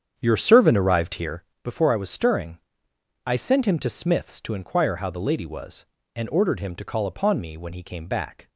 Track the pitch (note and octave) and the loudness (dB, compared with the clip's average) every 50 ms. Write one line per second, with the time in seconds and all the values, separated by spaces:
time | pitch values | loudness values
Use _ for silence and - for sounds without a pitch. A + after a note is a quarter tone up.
0 | _ _ _ _ - A#2 A2+ - - - A3 B3 A3 E3 B2 G2+ F#2 F#2+ F2+ E2+ | _ _ _ _ 2 2 2 4 6 8 8 8 8 8 4 6 4 4 4 4
1 | E2+ E2+ - - E2+ D#2 D#2 F2 _ _ _ _ _ A#2+ - - E3 C#3+ A#2+ G#2 | 2 -2 -6 -6 -6 -6 -6 -8 _ _ _ _ _ -12 -2 0 2 2 2 0
2 | G2 - - - - B3 G#3+ A#2 D#2+ E2+ E2+ _ _ _ _ _ _ _ _ _ | -2 -6 -4 0 0 0 0 0 -4 -8 -12 _ _ _ _ _ _ _ _ _
3 | _ _ _ _ _ B2+ B2 B2 - - B3+ - - G#3+ F3 C#3 - B2 - - | _ _ _ _ _ -4 -2 -2 2 2 2 2 2 2 0 0 0 -2 -4 -2
4 | - E3+ F3 A#2+ - - - - - - A2 F#2+ F#2 - - F3 E3 A#2 F2 E2 | 0 0 0 0 0 -6 -8 -8 -6 -6 -6 -6 -8 -4 -2 0 0 0 -2 -4
5 | G2+ F#2 F2 F2+ F#2+ B2+ E3 B2+ F2+ D2 D2+ C#2+ A1+ - - - - _ _ _ | -6 -6 -6 -4 -2 -2 -2 -4 -4 -8 -8 -10 -10 -12 -14 -16 -16 _ _ _
6 | _ _ _ A#2 A2+ - - F3 G#3 F#3+ C3 F2 G2+ F#2 F2 - G#2+ - - A2+ | _ _ _ -8 -8 -2 0 0 0 0 0 -2 -4 -8 -8 -8 -10 -6 -4 -4
7 | G#2 F#2+ - - - G#3+ G3 B2 F2 D#2+ D#2 D#2+ E2+ E2+ E2+ F2+ F2 - F2+ E2+ | -4 -4 -4 -2 -2 -2 0 -2 -4 -8 -10 -10 -10 -10 -10 -10 -10 -10 -10 -10
8 | E2 F#2 A#2+ G#2 D2+ A#1 - - - _ _ | -6 -4 -4 -4 -4 -8 -12 -20 -20 _ _